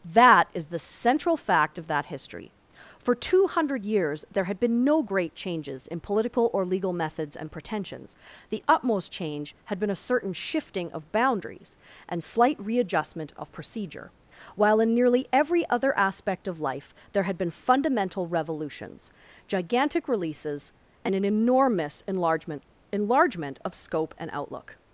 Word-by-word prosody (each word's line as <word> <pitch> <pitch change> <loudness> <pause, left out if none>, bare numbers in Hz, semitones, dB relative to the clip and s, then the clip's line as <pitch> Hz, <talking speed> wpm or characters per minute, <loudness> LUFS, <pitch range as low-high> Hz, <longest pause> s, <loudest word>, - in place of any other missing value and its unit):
That 230 +8 +9
is 170 -4 -6
the 170 +1 -6
central 290 - +6
fact 150 - +2
of 165 -2 -11
that 145 -2 -1
history. - - -10 0.5
For 245 - +1
two 370 +10 +4
hundred 285 - -1
years 175 -8 -1
there 195 -2 0
had 200 0 -5
been 240 +1 +2
no 305 +3 +4
great 195 - -2
changes 150 -8 -7
in 170 +1 -8
political 235 +5 0
or 190 - +1
legal 185 0 -2
methods 160 -3 -5
and 155 0 -11
pretensions, 185 +5 -8 0.3
the 215 - -6
utmost 240 - +2
change 150 -3 -7
had 205 - -5
been 210 +1 -2
a 195 - -1
certain 235 -2 -1
shifting 190 - -4
of 160 0 -12
boundaries 225 -2 -1 0.3
and 170 -2 -3
slight 240 - +3
readjustment 185 -8 -2
of - - -13
procedure, 195 +5 -7 0.4
while 210 +1 +5
in 225 0 +3
nearly 245 +2 +4
every 330 +5 +3
other 270 +3 +1
aspect 195 -1 0
of 170 -4 -7
life 140 -1 -5 0.2
there 200 -1 +1
had 190 -2 -4
been 185 -2 -2
fundamental 215 - 0
revolutions, 160 -5 -6 0.4
gigantic 255 - 0
releases, 155 - -2 0.3
and - - 0
an 195 +1 0
enormous 215 - +3
enlargement 160 -5 -2 0.3
enlargement 205 - +1
of 180 - -5
scope 160 -2 -2
and - - -9
outlook. - - -10
195 Hz, 155 wpm, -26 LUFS, 165-245 Hz, 0.5 s, That